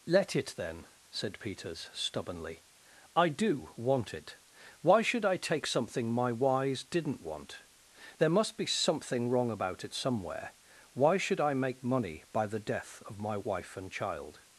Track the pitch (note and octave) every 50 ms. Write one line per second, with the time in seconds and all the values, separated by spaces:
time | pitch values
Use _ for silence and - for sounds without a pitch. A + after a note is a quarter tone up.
0 | _ - E3 G3 F#3 - - D3 - - - - F#2 E2 E2 E2 - - - -
1 | - - - - - G#2+ E2+ - - A2 F2+ - - F#2 E2 - - - - -
2 | - - - A2+ F2+ F#2 F2+ E2+ D#2+ D#2+ E2 - - - - - - - - -
3 | - - - E3 F3 E3+ C#3+ - G#3+ A3 D#3 B2+ G2+ - - - A#2 B2+ C3+ C3
4 | G#2 - - D#2 - - - - - - - - - - - - - D#3 F#3 A#3
5 | A3 - - A#3+ G#3 G3 F#3+ E3+ - - E3 D3 - - - D3+ A#2 G#2+ - C3+
6 | A#2 A2+ A#2 A#2+ B2 B2 A#2 A#2 C3+ C3+ C3 C3 C3+ C#3 C3+ B2+ - - - F3
7 | D3+ D3+ B2+ - E2 D#2+ D2+ D2+ C#2+ - - - - - - - - - - -
8 | - - - - D#3+ D#3 E3 G#3 A3 - - - F3+ - - - - - E3 C#3
9 | - - C3+ A#2+ A#2+ A#2+ B2 B2 B2 A#2 A2 G2 G2+ F#2 F2 - - G#2 - -
10 | - C3+ B2 G#2+ F2 D#2+ D2 - - - - - - - - - - - - B2+
11 | C3+ D#3 F#3+ F#3+ - - G3+ E3+ D3+ D3 C#3 C3 C3 C3 B2+ - - B2 C3 C3
12 | A2 F2 D#2 D2+ - - - A2+ A2 G#2 A2 A2 G#2 - A#2 G2 - - - -
13 | - - G#2 G2 G#2 G#2+ G#2+ G2+ F#2+ G#2+ G2 F2+ E2+ - - G2 F#2+ F#2 - -
14 | A#2 G2 E2+ D2 C#2+ D2+ D2+ - - - -